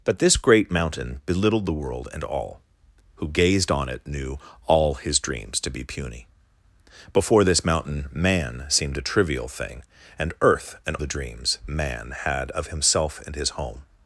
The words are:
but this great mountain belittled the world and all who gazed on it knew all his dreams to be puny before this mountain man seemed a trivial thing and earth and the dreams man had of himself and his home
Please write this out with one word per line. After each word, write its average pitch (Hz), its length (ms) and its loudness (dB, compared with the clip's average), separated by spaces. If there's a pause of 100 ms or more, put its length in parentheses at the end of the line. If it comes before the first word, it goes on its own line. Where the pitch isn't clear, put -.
but 104 160 0
this 180 180 6
great 110 340 6
mountain 73 540 -2
belittled 104 400 2
the 85 80 -2
world 62 380 -6
and - 120 -8
all 60 380 -6 (540)
who - 120 -6
gazed 90 440 2
on 69 160 0
it 62 200 -10
knew 69 320 -8 (260)
all 78 300 4
his - 240 -2
dreams 53 420 -6
to - 80 -6
be 65 140 -8
puny 62 440 -10 (880)
before 104 300 8
this 92 200 4
mountain 73 480 -2
man 69 560 0
seemed 71 300 0
a 71 40 -4
trivial 71 460 0
thing - 360 -10 (340)
and 80 240 -4
earth - 340 4 (100)
and 78 120 -2
the 76 80 -4
dreams 60 600 -6
man 64 460 -4
had 67 400 -4
of - 160 -4
himself 78 580 0
and 69 80 -10
his 71 160 -4
home 67 340 -8 (220)